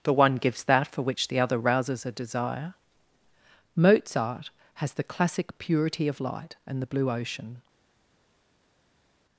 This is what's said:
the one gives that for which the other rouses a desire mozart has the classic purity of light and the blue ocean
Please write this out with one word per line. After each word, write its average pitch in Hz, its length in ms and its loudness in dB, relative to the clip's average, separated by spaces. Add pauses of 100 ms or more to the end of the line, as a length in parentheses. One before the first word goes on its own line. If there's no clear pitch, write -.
the 147 100 2
one 135 240 6
gives 120 260 -2
that 135 240 4
for - 160 -6
which 127 240 -2
the 127 120 -2
other 123 200 2
rouses 123 480 0
a 123 40 -6
desire 123 640 -6 (1000)
mozart 160 760 2 (260)
has - 180 -4
the 143 100 -6
classic - 560 -2
purity 156 480 0
of 143 120 -4
light 127 360 -8 (100)
and 131 160 -6
the 127 60 -4
blue 135 240 0
ocean 120 520 -8 (1800)